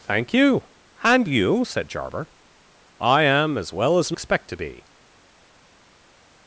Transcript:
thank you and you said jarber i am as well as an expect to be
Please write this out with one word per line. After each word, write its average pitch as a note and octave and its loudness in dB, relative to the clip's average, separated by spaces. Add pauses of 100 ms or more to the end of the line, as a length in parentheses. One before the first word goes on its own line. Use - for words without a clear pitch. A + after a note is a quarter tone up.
thank A2 -4
you C4 4 (400)
and A#3+ 2
you C#3 2
said E2+ -6
jarber D2 -8 (760)
i C3 2
am D3 2
as F2+ -6
well B2+ 0
as D#3+ -2
an - -6
expect - -4
to F2 -8
be C2 -12 (1600)